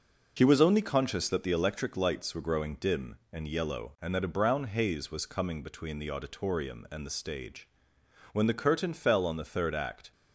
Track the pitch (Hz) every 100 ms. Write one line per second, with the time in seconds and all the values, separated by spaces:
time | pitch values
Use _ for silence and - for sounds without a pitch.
0 | _ _ _ - 127 139 165 208 - 135
1 | 135 90 - 90 92 85 95 - 127 95
2 | 90 - - 85 76 78 76 73 95 80
3 | 62 53 _ 82 78 80 80 64 58 -
4 | 85 92 90 92 110 139 127 107 110 78
5 | - 78 - - 90 78 69 - 80 76
6 | 73 71 - - 98 87 67 58 - 78
7 | 71 - - 71 58 - - _ _ _
8 | _ _ - 104 110 113 143 156 175 156
9 | 131 104 90 80 76 95 82 76 65 -
10 | - _ _